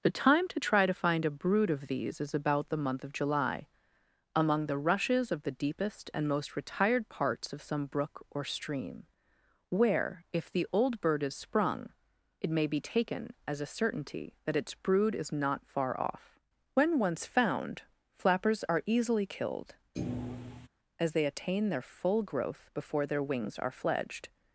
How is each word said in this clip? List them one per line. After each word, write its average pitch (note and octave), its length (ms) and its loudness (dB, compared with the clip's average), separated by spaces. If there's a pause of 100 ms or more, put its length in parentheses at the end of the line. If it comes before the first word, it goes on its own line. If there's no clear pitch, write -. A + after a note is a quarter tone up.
The - 80 4
time D#4+ 360 4
to - 120 -6
try G3+ 280 4
to F#3 80 0
find E3 300 0
a D3+ 60 0
brood G3 380 2
of C#3 180 -2
these B2 320 -4
is D3 140 -4
about D3 360 0
the D3+ 140 -2
month C3 200 -2
of C#3 100 -12
July, C#3+ 540 -2 (680)
among D#3 300 4
the D3 120 -2
rushes G3 540 2
of D#3 120 -2
the C3+ 80 -2
deepest D#3 640 -4
and D3+ 120 0
most D3 300 -2
retired G#3+ 540 0
parts - 420 -2
of D3 100 -8
some D3 240 -2
brook - 440 -4
or C#3+ 160 -6
stream, A2+ 600 -8 (600)
where, F3 640 2
if E3+ 180 -2
the F3 220 0
old A#3+ 300 2
bird D#3 200 2
is C#3 140 -2
sprung, C#3+ 540 -2 (500)
it E3 100 -2
may D#3 160 2
be D3+ 140 -2
taken - 520 -2 (140)
as C#3+ 140 -4
a C#3+ 60 -4
certainty - 800 -6
that D#3 100 -2
its - 180 -2
brood G3 400 2
is - 200 -4
not C#3+ 320 0
far C3 340 -2
off. - 400 -6 (340)
When D#4 240 4
once F3+ 280 0
found, D3+ 560 0 (320)
flappers G3+ 560 2
are E3 160 2
easily A3+ 400 2
killed, - 500 -6 (1200)
as E3 140 0
they D#3 120 2
attain G3 440 0
their C3+ 120 0
full G#3 400 0
growth - 520 -4
before D3 340 -2
their C#3+ 160 0
wings C3 340 -2
are - 140 -2
fledged. - 560 -2 (260)